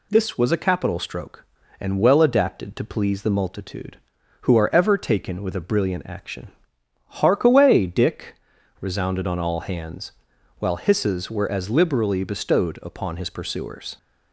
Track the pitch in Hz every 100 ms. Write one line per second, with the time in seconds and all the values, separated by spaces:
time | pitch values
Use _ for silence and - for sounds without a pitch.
0 | _ 214 220 - 123 160 - 180 117 85
1 | - 90 - - _ _ _ _ 98 98
2 | 113 147 156 113 92 - 101 - 107 -
3 | 101 98 110 98 95 - 92 - - -
4 | _ _ _ _ - 113 104 170 185 196
5 | - 101 - 90 98 90 87 104 95 90
6 | - 87 - - - _ _ _ _ _
7 | _ - 156 196 247 254 285 151 90 104
8 | 131 - - _ _ _ _ _ 95 90
9 | 92 92 90 87 85 85 - 87 80 82
10 | - _ _ _ _ _ 98 87 - 202
11 | 107 90 - 110 101 98 92 127 175 131
12 | 107 95 95 101 - 143 90 - 87 -
13 | 92 85 87 - 85 92 57 - - -
14 | _ _ _